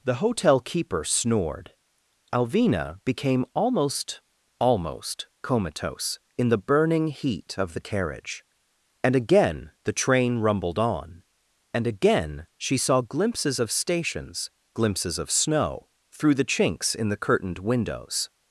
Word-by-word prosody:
The 125 -2 0
hotel 215 - +4
keeper 170 +6 -4
snored. 115 -4 0 0.6
Alvina 120 - +1
became 130 0 0
almost 190 - 0 0.4
almost 95 - 0 0.2
comatose, - - -2 0.2
in 125 -1 +3
the 115 - +4
burning 160 - +3
heat 140 -1 -5
of 95 -4 -3
the - - -6
carriage. - - -5 0.6
And 130 +2 +4
again 120 -5 +4
the - - -2
train 125 -2 +3
rumbled 100 -4 0
on. 90 -7 -2 0.5
And 120 -1 -1
again 80 -8 +1
she 135 - 0
saw 130 +1 +4
glimpses 145 - -1
of 120 -3 0
stations, 170 - -1 0.2
glimpses 100 -6 0
of - - -6
snow, - - +2 0.2
through 150 -1 +3
the 135 -1 -1
chinks - - +2
in 110 -2 -2
the 105 - -2
curtained 95 -3 0
windows. 105 - -2
120 Hz, 125 wpm, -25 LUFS, 100-140 Hz, 0.6 s, hotel